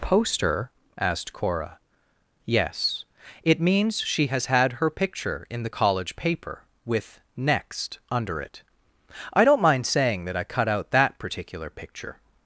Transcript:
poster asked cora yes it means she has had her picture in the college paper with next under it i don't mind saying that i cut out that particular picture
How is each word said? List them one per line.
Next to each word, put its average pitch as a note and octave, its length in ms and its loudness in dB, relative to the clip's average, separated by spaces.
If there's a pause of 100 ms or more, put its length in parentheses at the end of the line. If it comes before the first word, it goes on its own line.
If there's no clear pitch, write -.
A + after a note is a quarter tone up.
poster B2 680 0 (280)
asked F2+ 320 -2
cora F2 460 -4 (680)
yes - 600 -2 (380)
it D#3+ 180 4
means G3 380 2
she - 280 0
has B2+ 200 -2
had B2+ 260 2
her D#3 160 0
picture B2+ 580 -4
in A#2 140 -8
the A2+ 80 -4
college F#2 460 0
paper - 500 -6 (200)
with A2+ 360 -4 (160)
next - 640 -2 (100)
under G2 320 -2
it - 220 -14 (680)
i G#3 120 6
don't C#4 160 6
mind C#3 240 4
saying A2+ 400 0
that F2+ 120 -4
i F2 60 -2
cut A2+ 240 -2
out G#2 220 -2
that C3 300 2
particular E2+ 500 -8
picture - 480 -14 (280)